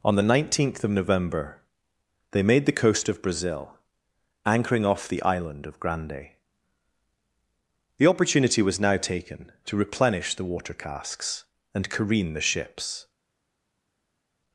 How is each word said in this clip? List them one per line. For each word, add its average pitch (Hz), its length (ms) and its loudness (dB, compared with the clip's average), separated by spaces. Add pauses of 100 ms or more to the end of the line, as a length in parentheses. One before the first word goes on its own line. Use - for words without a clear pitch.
On 104 120 4
the 101 80 4
nineteenth 135 600 2
of 110 60 0
November 90 720 0 (680)
they 101 100 2
made 123 240 4
the 139 60 4
coast - 360 2
of 107 140 -4
Brazil, 82 560 -4 (680)
anchoring 113 360 2
off 101 240 0
the - 140 -4
Island 80 460 -2
of 76 120 -16
Grande. 78 500 -6 (1700)
The 139 80 6
opportunity 160 560 2
was 95 160 0
now 101 180 4
taken - 540 -8 (140)
to - 120 -4
replenish 104 560 0
the 95 120 -6
water 87 280 -8
casks, - 680 -10 (320)
and 98 160 -4
careen 101 420 0
the 78 80 -6
ships. - 640 -6 (1500)